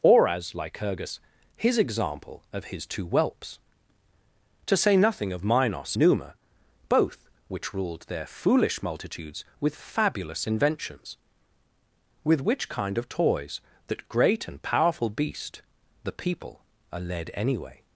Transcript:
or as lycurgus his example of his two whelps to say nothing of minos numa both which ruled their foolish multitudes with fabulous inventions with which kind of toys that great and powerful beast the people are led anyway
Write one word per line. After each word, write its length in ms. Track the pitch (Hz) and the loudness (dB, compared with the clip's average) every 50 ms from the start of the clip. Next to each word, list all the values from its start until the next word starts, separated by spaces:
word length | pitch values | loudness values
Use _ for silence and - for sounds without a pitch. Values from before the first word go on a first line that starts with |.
| - | 10
or 240 | 170 233 240 156 | 10 8 8 8
as 280 | 95 87 90 87 - - | 4 2 -4 -6 -8 -8
lycurgus 640 | 85 80 80 - - 107 101 98 85 87 - - - _ _ _ _ _ _ _ _ | -8 -8 -8 -6 -4 -4 -2 -2 -4 -6 -10 -10 -14 _ _ _ _ _ _ _ _
his 160 | - 233 247 | 0 2 2
example 680 | 240 185 123 104 113 101 78 73 73 - 71 69 69 _ _ - | 2 0 0 0 -2 -2 -2 -2 -8 -12 -16 -16 -16 _ _ -8
of 120 | 101 - | -8 -8
his 200 | - - 82 - | -6 -10 -10 -8
two 200 | _ - - 90 | _ -6 -6 -4
whelps 540 | 85 110 147 160 120 - _ - - - _ _ _ _ _ _ _ _ _ _ _ _ _ _ _ _ _ _ _ _ _ _ | 0 2 2 2 2 -4 _ -18 -18 -18 _ _ _ _ _ _ _ _ _ _ _ _ _ _ _ _ _ _ _ _ _ _
to 100 | - 196 | 0 0
say 180 | 175 - 208 202 | 2 4 4 6
nothing 380 | 190 190 226 214 - 107 95 90 | 6 4 4 2 -2 -4 -4 -4
of 100 | 90 87 | -2 0
minos 540 | 104 117 127 131 117 87 71 69 - - 110 | 2 4 4 4 2 -2 -4 -8 -6 0 4
numa 380 | 147 180 151 92 67 69 - _ _ _ _ _ _ _ _ _ _ _ | 4 4 4 4 0 -8 -18 _ _ _ _ _ _ _ _ _ _ _
both 400 | 170 - 110 76 - _ _ _ _ _ _ _ | 4 4 4 2 -2 _ _ _ _ _ _ _
which 260 | 92 90 - - - | -8 -6 -6 -6 -4
ruled 320 | 98 95 87 82 80 - - | -4 -4 -4 -6 -10 -10 -8
their 180 | 90 82 76 - | -8 -8 -8 -10
foolish 520 | - - - 185 254 262 - - - - | -12 0 2 4 4 4 4 2 -2 -4
multitudes 640 | - 90 80 78 - - - - 80 76 76 - - _ _ _ | -4 -6 -6 -6 -10 -12 -10 -10 -12 -12 -12 -14 -16 _ _ _
with 140 | 143 151 - | -2 -2 -2
fabulous 720 | - - - - 226 220 202 131 101 87 78 80 - - | -4 -20 -6 -2 0 0 0 0 -4 -6 -6 -6 -6 -2
inventions 720 | 110 110 107 135 151 156 - - - - - _ - - _ _ _ _ _ _ _ _ _ _ _ _ _ _ _ _ _ _ _ _ _ _ | -2 0 2 2 0 0 -2 -8 -12 -12 -14 _ -18 -20 _ _ _ _ _ _ _ _ _ _ _ _ _ _ _ _ _ _ _ _ _ _
with 180 | 151 165 139 | 2 2 2
which 260 | 135 190 262 - - - | 2 0 0 -2 -4 -6
kind 280 | - - 101 98 95 | -4 -4 -2 -2 -2
of 120 | 117 120 _ | -4 -4 _
toys 520 | - - 175 139 95 73 73 71 - - _ _ _ _ _ - | -2 0 2 2 2 0 -4 -8 -12 -14 _ _ _ _ _ -8
that 200 | 110 - - _ | -8 -8 -8 _
great 380 | - 117 131 170 226 220 - | 2 2 4 4 2 0 -4
and 160 | - - - | -12 -12 -10
powerful 480 | - - - 131 156 170 160 - 120 110 | -6 -2 0 2 2 2 2 0 -4 -4
beast 520 | 104 - 151 147 - - - - - - _ _ _ _ _ _ _ _ - | -2 -2 -4 -4 -4 -10 -14 -14 -14 -18 _ _ _ _ _ _ _ _ -8
the 80 | 95 | -8
people 480 | - - - 180 180 - - 60 57 - _ _ _ _ _ _ | -8 -4 -4 -4 -4 -4 -8 -14 -14 -16 _ _ _ _ _ _
are 80 | 85 87 | -8 -8
led 320 | 90 87 90 85 82 87 - | -4 -4 -4 -4 -6 -6 -4
anyway 480 | - 107 131 135 90 69 65 - - _ _ _ | -2 0 0 0 -2 -4 -10 -14 -20 _ _ _